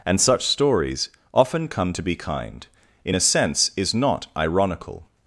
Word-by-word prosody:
And 90 +2 +1
such 125 +3 +4
stories 130 - +1 0.2
often 160 +5 +2
come 90 -10 -3
to 90 - -6
be 90 -2 -3
kind - - -9 0.4
in 95 - -2
a 95 - +1
sense 90 - +4
is 95 0 -1
not 135 +5 -1
ironical. 85 +4 -3
95 Hz, 160 wpm, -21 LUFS, 90-130 Hz, 0.4 s, such